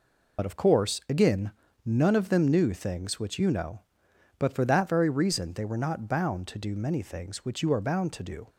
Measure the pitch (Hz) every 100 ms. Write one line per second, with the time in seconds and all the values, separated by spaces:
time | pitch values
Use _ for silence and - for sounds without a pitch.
0 | _ _ _ - 98 - 196 135 104 -
1 | - 147 196 98 104 _ _ _ 113 113
2 | 170 214 190 185 147 160 143 90 101 85
3 | 92 - 107 - 190 107 80 110 _ _
4 | _ _ _ _ 135 - 123 151 190 170
5 | 165 135 190 - 85 90 107 113 147 160
6 | 110 139 175 92 92 107 104 104 117 165
7 | - 87 87 - 127 - 160 127 104 180
8 | 175 - 90 78 -